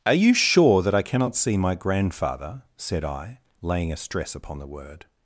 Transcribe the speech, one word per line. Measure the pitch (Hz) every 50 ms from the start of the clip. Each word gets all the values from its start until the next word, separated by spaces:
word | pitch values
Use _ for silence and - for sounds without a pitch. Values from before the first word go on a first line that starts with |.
| _
"Are | 107 131
you | 175 208 240 247
sure | - - - - 185 170 135 101 92
that | 90 101 95
I | 101 98
cannot | - - 127 127 120 -
see | - - 131 107
my | 98 92 92 92
grandfather," | 90 - 95 95 98 98 92 - - 82 67 64 64 69 76 110 135 _ _ _
said | - - - 98 80 76
I, | 73 69 69 78 107 127 _ _ _ _ _
laying | - 87 90 87 85 82 76
a |
stress | - - - - 92 76 - -
upon | - - - 76
the | 71 71
word. | 69 71 71 69 71 73 82 - _ _ _ _